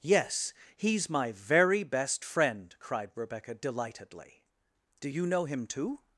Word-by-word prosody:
"Yes, - - +3 0.2
he's 210 -5 +1
my 135 -6 0
very 175 - +5
best 135 -6 -1
friend," 100 -10 +1
cried 100 -2 -5
Rebecca 115 0 -8
delightedly. 120 -2 -8 0.6
"Do 145 - -6
you 165 +6 -2
know 180 0 +2
him 140 -8 -5
too?" 245 - -4
135 Hz, 135 wpm, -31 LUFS, 115-175 Hz, 0.6 s, very